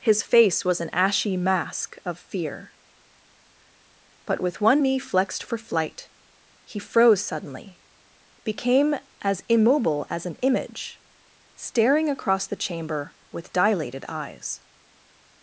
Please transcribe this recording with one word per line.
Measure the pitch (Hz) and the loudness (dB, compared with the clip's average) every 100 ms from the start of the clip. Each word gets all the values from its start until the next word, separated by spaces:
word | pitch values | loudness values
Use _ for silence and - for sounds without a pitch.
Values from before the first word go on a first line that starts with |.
His | - 208 | 2 0
face | - 233 220 - | 4 4 6 2
was | 180 - | -2 -2
an | 170 | -2
ashy | - 190 196 208 185 | 0 0 0 -2 -2
mask | 180 185 156 - - - | 0 -2 -4 -10 -12 -10
of | 185 165 | -10 -10
fear. | - 185 156 110 190 _ _ _ _ _ _ _ _ _ _ _ _ _ _ _ | -8 -6 -6 -8 -14 _ _ _ _ _ _ _ _ _ _ _ _ _ _ _
But | - 196 | -4 -2
with | 180 - | -2 0
one | 208 285 | 2 4
knee | 269 262 | 2 0
flexed | - 185 196 - | 0 0 0 -6
for | - 226 | -8 -8
flight, | - 165 156 - - _ _ _ _ _ | -4 -4 -4 -8 -20 _ _ _ _ _
he | - 208 | -12 -12
froze | - 226 240 202 | -2 4 6 6
suddenly, | - 160 165 131 - - _ _ _ _ _ _ | 0 -8 -8 -12 -14 -20 _ _ _ _ _ _
became | - 214 247 262 294 294 - _ | -6 -4 2 4 2 -2 -8 _
as | - 190 - | -4 -4 2
immobile | 233 208 226 196 147 - | 4 6 4 2 0 -2
as | 170 | -6
an | 180 - | -6 -2
image, | 269 214 - - - - _ _ _ _ _ - | 0 0 -2 -10 -14 -16 _ _ _ _ _ -18
staring | - - 226 302 311 | -4 2 4 2 0
across | 285 - 190 - | -2 0 -2 -2
the | - | -8
chamber | - 170 160 151 143 _ _ | -6 -6 -4 -4 -6 _ _
with | 170 - | -12 -4
dilated | 180 202 190 127 135 - | 2 2 2 -2 -8 -8
eyes. | 160 135 76 - - _ _ _ _ _ _ _ _ | -8 -10 -10 -12 -12 _ _ _ _ _ _ _ _